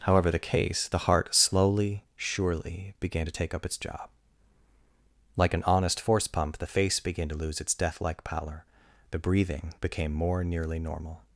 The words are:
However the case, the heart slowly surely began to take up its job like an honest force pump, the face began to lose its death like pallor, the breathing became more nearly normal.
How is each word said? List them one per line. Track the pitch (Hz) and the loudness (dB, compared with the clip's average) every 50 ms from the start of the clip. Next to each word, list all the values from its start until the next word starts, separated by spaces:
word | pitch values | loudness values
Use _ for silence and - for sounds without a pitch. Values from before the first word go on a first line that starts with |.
However | - - 95 95 87 87 | 4 6 6 6 6 4
the | 82 82 | 2 0
case, | - - - 82 92 90 87 - - | -2 0 0 0 0 0 -2 -4 -4
the | - - 85 | -2 -2 0
heart | - - 90 82 - - - | 2 4 4 4 2 2 2
slowly | - - - - 95 95 98 101 104 104 101 101 101 _ _ _ | 2 4 4 6 6 6 6 4 2 0 -2 -4 -8 _ _ _
surely | - - - - - 95 90 85 78 - - 85 87 95 98 - _ | -10 -8 -6 -2 0 0 0 0 -2 -4 -8 -10 -10 -12 -14 -8 _
began | - 90 - 85 80 | -6 -2 -2 -2 -2
to | 80 | -2
take | - - 85 78 - | -2 -4 -4 -4 -4
up | 80 - | -6 -6
its | - - | -6 -8
job | - - - - - - - _ _ _ _ _ _ _ _ _ _ _ _ _ _ _ _ _ _ _ _ _ _ _ _ _ | -6 -8 -10 -10 -10 -14 -16 _ _ _ _ _ _ _ _ _ _ _ _ _ _ _ _ _ _ _ _ _ _ _ _ _
like | - 90 87 - | 2 2 4 2
an | 85 - | 0 2
honest | - 90 92 92 85 - - | 4 4 4 4 2 -2 -2
force | - - 110 107 - | 2 2 2 2 2
pump, | - - - 78 76 76 | 0 -2 -2 -2 -2 -4
the | - 87 | -8 -10
face | - - 98 98 95 - - | -2 2 2 2 2 0 -2
began | - - 85 - 82 76 | -4 -4 -4 -2 -4 -4
to | 78 | -4
lose | 78 80 78 76 - | -4 -6 -6 -6 -6
its | 76 - - | -4 -4 -2
death | - 90 82 - - | 0 0 -2 -2 -2
like | - 85 80 - _ | -4 -4 -4 -6 _
pallor, | - 80 80 78 78 - 78 - _ _ _ _ _ _ _ _ _ | -6 -6 -6 -6 -6 -10 -12 -16 _ _ _ _ _ _ _ _ _
the | - 80 | -8 -4
breathing | - 90 92 98 98 87 78 69 - 82 - _ | 0 2 4 4 4 2 -2 -6 -6 -10 -8 _
became | - 87 - - 80 76 | -6 -6 -2 -2 -2 -2
more | 73 78 85 87 90 90 | 0 0 0 0 0 0
nearly | 87 87 85 82 80 78 80 82 | -2 -2 -2 -2 -2 -2 -4 -4
normal. | 80 78 78 78 78 80 78 - _ _ _ | -4 -4 -6 -6 -8 -10 -12 -14 _ _ _